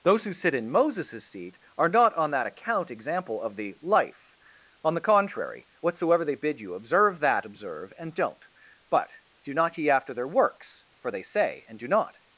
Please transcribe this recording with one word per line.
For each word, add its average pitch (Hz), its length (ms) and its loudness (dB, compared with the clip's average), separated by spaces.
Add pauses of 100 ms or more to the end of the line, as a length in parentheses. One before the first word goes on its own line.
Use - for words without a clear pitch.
Those 208 200 4
who 196 100 -6
sit 160 220 0
in 113 140 -4
Moses' 196 580 0
seat 92 320 -12 (180)
are 165 120 4
not 226 260 4
on 156 160 0
that 127 160 0
account 208 420 -4
example 123 520 -4
of 110 140 -4
the 101 260 -8
"life;" 175 540 -2 (480)
on 160 120 0
the 165 60 -2
contrary, 139 680 0 (140)
"whatsoever 170 440 2
they 143 120 -2
bid 147 240 -4
you 92 140 -8
observe, 165 440 2
that 127 260 2
observe 98 540 -12
and 165 160 -10
don't; 135 340 -4 (400)
but 131 260 0 (280)
do 139 100 -8
not 165 240 0
ye 147 140 2
after 131 240 2
their 123 140 -4
works, - 560 -2 (160)
for 123 100 -4
they 98 140 -4
say 113 460 -2
and 113 100 -14
do 113 80 -10
not." 185 340 0 (180)